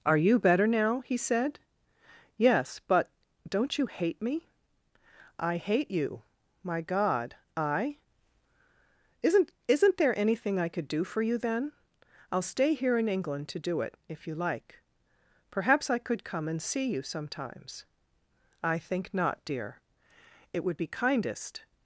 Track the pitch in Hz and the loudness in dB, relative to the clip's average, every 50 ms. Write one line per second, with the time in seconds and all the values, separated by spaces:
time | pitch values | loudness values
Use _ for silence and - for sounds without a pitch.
0 | _ 151 156 151 160 196 240 220 180 185 175 175 208 220 233 220 214 220 233 262 | _ 4 4 6 6 6 4 6 6 6 6 6 4 2 4 2 2 2 0 -2
1 | 247 - 254 240 - - 240 226 254 294 294 - _ _ _ _ _ _ _ _ | -4 -4 -4 -4 -2 -2 0 0 0 -2 -6 -8 _ _ _ _ _ _ _ _
2 | _ - - - - _ _ - 214 254 226 147 127 - - - _ - 185 175 | _ -20 -20 -20 -20 _ _ 4 4 6 6 4 0 -2 -10 -18 _ 4 4 4
3 | - _ _ _ _ _ _ _ _ - - 196 240 294 - - 269 - - - | 4 _ _ _ _ _ _ _ _ -4 -2 -2 -2 0 0 -2 -2 -2 -2 -4
4 | 180 165 - _ 220 240 285 330 _ _ _ _ _ _ _ _ _ _ _ _ | -4 -4 -4 _ -6 -4 -4 -6 _ _ _ _ _ _ _ _ _ _ _ _
5 | _ _ - - - - _ - 160 170 170 170 - 196 208 262 302 - 196 165 | _ _ -20 -20 -20 -20 _ -4 -2 -2 -2 -2 0 0 0 0 0 0 -2 -2
6 | 143 - - 117 _ _ _ _ _ _ _ _ - 185 170 165 160 - 180 196 | -2 -2 -4 -10 _ _ _ _ _ _ _ _ -8 -6 -4 -4 -4 -2 0 0
7 | 214 190 143 120 117 127 - - _ _ _ 165 156 147 147 165 226 294 285 _ | 2 2 2 0 -2 -6 -12 -20 _ _ _ -2 0 0 0 0 -2 -2 -6 _
8 | _ _ _ _ _ _ _ _ _ _ _ _ _ _ _ _ _ _ _ _ | _ _ _ _ _ _ _ _ _ _ _ _ _ _ _ _ _ _ _ _
9 | _ _ _ _ - 320 349 403 330 - _ _ _ - 277 285 392 403 370 - | _ _ _ _ 0 4 4 4 4 2 _ _ _ 0 2 4 4 2 4 4
10 | 330 262 214 - 208 220 226 220 - 202 196 185 170 165 - 180 147 - 156 151 | 2 2 2 2 2 2 0 0 -2 -2 -2 0 -2 -2 -4 -6 -6 -4 -2 -2
11 | 180 - - 220 226 220 240 226 247 233 226 233 269 294 _ _ _ _ _ _ | -2 -2 -2 -2 -2 0 -2 -2 -2 -2 -2 -2 -4 -6 _ _ _ _ _ _
12 | _ _ _ - - _ - 185 180 - - - 262 302 320 - 262 254 240 233 | _ _ _ -20 -10 _ -4 -4 -4 -2 0 2 2 2 2 2 2 2 2 2
13 | 226 220 190 190 175 156 143 143 147 - - 175 - 156 175 147 113 - - _ | 2 0 0 -2 -2 -4 -4 -6 -6 -8 -10 -6 -4 -2 -2 -2 -2 -4 -6 _
14 | _ - 160 - - 170 160 156 175 175 135 113 _ - - - _ _ _ _ | _ -14 -14 -12 -10 -10 -8 -4 -4 -4 -4 -4 _ -18 -20 -20 _ _ _ _
15 | _ _ _ _ _ _ _ _ _ _ - 196 170 220 277 302 - - 247 240 | _ _ _ _ _ _ _ _ _ _ -6 -2 4 4 4 4 4 -2 -4 -4
16 | _ - 233 - _ - - 165 151 156 165 160 - - - 269 269 262 185 135 | _ -4 -4 -4 _ -6 -6 -4 -4 -4 -4 -4 -6 -6 -4 -4 -2 -2 -2 -4
17 | 139 - - 160 151 147 - - 139 123 - - 131 - - - - _ _ _ | -6 -6 -8 -8 -8 -8 -8 -10 -10 -10 -10 -14 -18 -16 -18 -18 -20 _ _ _
18 | _ _ _ _ _ _ _ _ _ _ _ _ - 165 160 170 - - 190 180 | _ _ _ _ _ _ _ _ _ _ _ _ -2 -2 -2 -2 -2 -4 -4 -4
19 | 185 - - 190 180 147 - - _ - 147 123 107 113 - - _ _ _ _ | -4 -4 -2 0 0 0 0 -4 _ -6 -4 -4 -4 -8 -10 -14 _ _ _ _
20 | _ _ _ - - - - - - _ - 175 - 185 160 - 175 - - - | _ _ _ -20 -20 -20 -20 -20 -16 _ -6 -2 -2 -2 -2 -2 -6 -6 -4 -2
21 | 240 254 285 240 - 117 - - - - - - - _ _ _ _ | 0 2 2 2 0 -2 -6 -8 -12 -14 -16 -18 -20 _ _ _ _